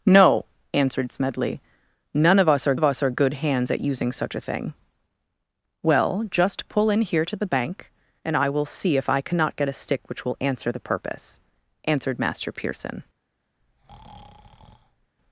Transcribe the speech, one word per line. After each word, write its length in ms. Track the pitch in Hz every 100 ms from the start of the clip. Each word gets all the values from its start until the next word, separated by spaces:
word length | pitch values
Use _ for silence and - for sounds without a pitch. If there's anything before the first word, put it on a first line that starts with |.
"No," 400 | - 196 170 120 - _ _
answered 380 | 143 135 - 127
Smedley; 500 | - 135 127 123 - _ _ _ _ _
"none 260 | 151 160 196
of 100 | 165
us 160 | 143
are 100 | 147
of 100 | 135
us 160 | 151 135
are 100 | 135
good 240 | 127 139
hands 360 | 131 151 131 123
at 100 | -
using 320 | 143 131 123
such 240 | - 127 -
a 40 |
thing." 340 | - - - - _ _ _ _ _ _ _ _ _ _
"Well, 440 | 160 139 95 196 220
just 380 | - 190 - -
pull 220 | 214 214
in 120 | 208
here 220 | 220 160
to 120 | 165 196
the 100 | 190
bank, 460 | 131 123 185 - _ _ _
and 120 | 165 151
I 140 | 139
will 160 | 143 147
see 300 | - 185 135
if 120 | -
I 140 | 135
cannot 340 | - 170 156 -
get 120 | 139
a 40 |
stick 360 | - - 139 _
which 180 | - 123
will 100 | -
answer 320 | 139 127 127
the 80 | 120
purpose," 600 | - 98 - - - - _ _ _ _ -
answered 340 | 147 - 127
Master 320 | 85 - -
Pearson. 520 | - 76 - - - - _ _ _ _ _ _ _ _ - - - - - - - - - _ _ _ _ _